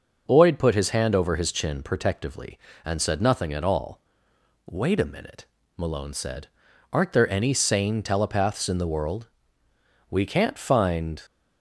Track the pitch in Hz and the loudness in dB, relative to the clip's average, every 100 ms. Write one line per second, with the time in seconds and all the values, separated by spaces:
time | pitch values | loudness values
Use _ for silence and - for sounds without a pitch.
0 | _ _ - 135 175 143 127 104 92 113 | _ _ 4 6 6 6 2 4 2 2
1 | 113 98 87 82 87 - 80 76 - 92 | 2 2 2 0 -2 -4 -4 -6 -6 -2
2 | 101 - - - - - - - 82 82 | -2 -2 -8 -10 -16 -18 -20 -14 -8 -4
3 | - 78 120 127 82 73 90 82 - - | -2 0 0 0 -2 -2 0 -2 -4 -16
4 | _ _ _ _ _ _ - 90 139 196 | _ _ _ _ _ _ -12 -4 -2 0
5 | 71 71 - - - _ _ - 85 73 | -2 -6 -16 -20 -20 _ _ -8 -6 -4
6 | 71 71 - 65 - _ _ _ _ 139 | -8 -8 -8 -10 -14 _ _ _ _ -2
7 | 185 127 117 98 127 135 - 101 101 110 | 2 2 4 2 0 0 2 0 0 -2
8 | - 101 104 104 101 - - 90 87 78 | 0 0 0 2 0 -2 -4 -2 -2 -2
9 | 76 98 117 _ _ _ _ _ _ _ | -2 -6 -10 _ _ _ _ _ _ _
10 | _ 92 101 165 226 - - 127 92 85 | _ -2 0 2 0 -2 2 4 4 0
11 | 80 80 - _ _ _ | -4 -8 -14 _ _ _